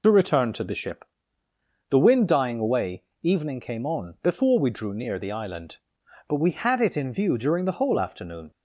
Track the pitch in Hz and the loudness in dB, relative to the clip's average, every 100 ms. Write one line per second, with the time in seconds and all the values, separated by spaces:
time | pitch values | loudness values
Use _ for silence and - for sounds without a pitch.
0 | 214 208 175 143 120 - 98 98 95 - | 6 4 4 2 2 -2 -6 -4 -6 -10
1 | - _ _ _ _ _ _ _ _ 135 | -16 _ _ _ _ _ _ _ _ 6
2 | 180 262 196 151 127 117 110 123 95 92 | 6 6 4 2 2 -2 0 0 0 -6
3 | _ _ 165 185 151 131 - 113 135 160 | _ _ 0 0 -2 -8 -6 -6 -4 -6
4 | 90 85 180 - 262 247 135 98 107 104 | -8 -4 -4 0 2 4 2 -2 -6 -6
5 | 120 95 95 107 104 85 82 - _ _ | -4 -4 -4 -6 -6 -8 -12 -18 _ _
6 | _ - _ 147 170 - 233 254 214 151 | _ -20 _ 0 0 0 -2 0 0 -2
7 | 135 120 202 120 127 175 185 185 277 151 | -4 -2 -2 0 0 0 -2 -2 -2 0
8 | 90 - 87 85 78 _ | -2 -8 -12 -12 -14 _